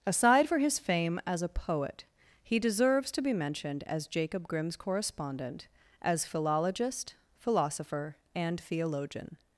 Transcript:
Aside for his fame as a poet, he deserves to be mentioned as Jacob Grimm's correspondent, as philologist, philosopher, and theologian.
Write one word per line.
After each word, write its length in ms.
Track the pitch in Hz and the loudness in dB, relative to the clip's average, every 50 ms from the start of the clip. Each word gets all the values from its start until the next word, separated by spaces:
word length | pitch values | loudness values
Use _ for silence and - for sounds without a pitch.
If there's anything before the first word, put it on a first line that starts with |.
| _ | _
Aside 420 | 202 180 - - 240 254 269 302 | 0 2 6 8 8 8 8 6
for 120 | 302 339 294 | 4 2 2
his 200 | 277 302 - - | 2 2 0 0
fame 400 | - - 175 170 170 165 175 - - | 0 0 2 2 2 0 -2 -2 -2
as 160 | 175 180 165 175 | -2 -2 -2 -2
a 60 | 165 | -2
poet, 560 | - - - - 165 147 139 - - - - _ _ _ _ - _ _ | -4 -4 -2 0 -2 0 -2 -4 -8 -14 -20 _ _ _ _ -20 _ _
he 180 | _ - 226 226 | _ 0 0 2
deserves 520 | 208 233 208 202 247 262 262 277 269 - | 2 0 2 4 4 4 4 2 0 -2
to 100 | - - | -6 -2
be 120 | 269 277 247 | 0 0 0
mentioned 500 | 185 147 147 147 - - 147 143 143 - | 0 0 -2 -4 -4 -6 -6 -6 -6 -4
as 220 | - 160 160 147 | -4 -4 -4 -4
Jacob 400 | - - 165 160 156 - 185 170 | -4 -2 -2 -2 -2 -4 -6 -6
Grimm's 300 | - 170 156 156 170 165 | -4 -4 -2 -2 -4 -6
correspondent, 920 | - - 196 185 202 - - - - 151 143 135 131 135 123 - - - _ _ _ _ _ _ _ | -6 -4 -2 -2 -2 -2 -4 -6 -6 -6 -6 -6 -6 -6 -8 -10 -12 -16 _ _ _ _ _ _ _
as 240 | - 175 170 160 - | 0 0 0 0 -2
philologist, 880 | - - 160 156 151 151 156 165 185 190 - 240 254 262 - - - - _ _ _ _ | -4 -2 -2 2 2 2 2 2 0 0 -2 -4 -4 -4 -6 -10 -10 -14 _ _ _ _
philosopher, 800 | _ - 233 233 185 151 165 - - 151 - - 147 147 156 147 _ _ _ _ | _ -2 2 2 4 2 2 -2 -6 -6 -6 -6 -6 -6 -6 -10 _ _ _ _
and 280 | 180 170 165 175 170 | -2 -2 -2 -2 -4
theologian. 760 | - - 175 160 165 165 151 139 143 - - - - - 165 _ _ _ _ | -4 -4 -2 -2 0 0 -2 -2 -4 -6 -8 -10 -10 -10 -16 _ _ _ _